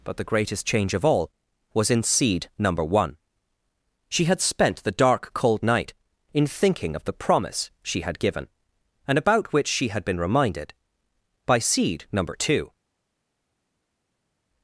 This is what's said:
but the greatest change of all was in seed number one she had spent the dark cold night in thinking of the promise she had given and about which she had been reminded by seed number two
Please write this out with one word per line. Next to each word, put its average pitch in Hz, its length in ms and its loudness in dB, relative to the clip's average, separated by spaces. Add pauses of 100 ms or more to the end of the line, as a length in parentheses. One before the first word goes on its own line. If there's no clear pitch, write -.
but - 140 -8
the 104 60 -6
greatest 107 420 -2
change 101 280 0
of 98 120 0
all 113 260 2 (420)
was 110 180 0
in 117 120 2
seed 98 540 0
number 90 260 0
one 82 340 0 (920)
she - 160 0
had 180 160 0
spent - 420 0
the 107 80 -2
dark 127 420 2
cold 110 320 0
night 110 300 0 (400)
in 147 140 2
thinking 139 480 0
of 78 100 -8
the - 80 -4
promise - 580 -2 (120)
she - 180 -4
had 82 180 -6
given 80 280 -2 (600)
and 139 100 2
about 202 360 2
which 143 140 2
she - 220 -2
had 101 160 -4
been 90 140 -2
reminded 90 540 0 (720)
by 123 120 4
seed 113 540 0
number 87 220 -2
two 117 360 -2 (1900)